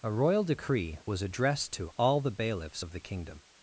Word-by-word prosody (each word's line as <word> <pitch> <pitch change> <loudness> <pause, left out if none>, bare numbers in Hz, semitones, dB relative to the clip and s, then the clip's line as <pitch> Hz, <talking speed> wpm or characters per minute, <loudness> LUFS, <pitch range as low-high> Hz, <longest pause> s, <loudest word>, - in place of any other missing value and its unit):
A 110 - -2
royal 160 - +4
decree 135 - -1
was 100 -2 -2
addressed 130 +9 +1
to 90 -4 -5
all 130 +5 +5
the 140 -1 0
bailiffs 100 -8 -3
of 85 -2 -8
the 90 - -9
kingdom. 90 -4 -10
110 Hz, 200 wpm, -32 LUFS, 90-140 Hz, -, all